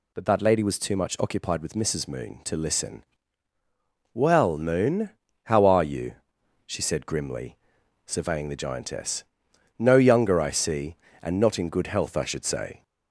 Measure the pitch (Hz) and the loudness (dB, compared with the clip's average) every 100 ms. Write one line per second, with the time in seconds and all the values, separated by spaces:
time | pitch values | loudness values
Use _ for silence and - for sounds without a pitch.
0 | _ - 90 98 107 110 104 - - 98 | _ -6 0 2 4 4 2 -2 -2 -2
1 | 85 - 101 104 - 82 78 107 110 85 | -2 -4 -4 -4 -4 -4 -4 -4 -4 -4
2 | 76 67 58 - - 80 80 - - - | -6 -8 -10 -12 -8 -6 -4 -4 -6 -12
3 | _ _ _ _ _ _ _ _ _ _ | _ _ _ _ _ _ _ _ _ _
4 | _ 113 147 170 104 76 80 85 113 190 | _ -2 4 4 4 0 -2 0 0 0
5 | 214 _ _ _ - 110 98 92 80 67 | -4 _ _ _ 2 6 6 6 2 -4
6 | 62 - _ _ _ _ _ - - 76 | -8 -12 _ _ _ _ _ -8 -4 -4
7 | - 78 71 60 62 _ _ _ _ _ | -4 -6 -4 -8 -10 _ _ _ _ _
8 | - - 82 78 73 71 73 64 - - | -8 -6 -2 -4 -4 -6 -6 -8 -8 -10
9 | - - _ _ _ _ _ - 117 131 | -8 -10 _ _ _ _ _ 0 6 8
10 | 127 117 110 87 73 - - 73 73 - | 8 6 4 2 0 -2 -2 -4 -6 -12
11 | _ _ - 92 110 104 85 90 - 101 | _ _ -4 2 2 2 -2 -2 -2 -2
12 | 76 76 67 67 - 55 52 - _ _ | -2 -4 -4 -6 -6 -6 -8 -14 _ _
13 | _ | _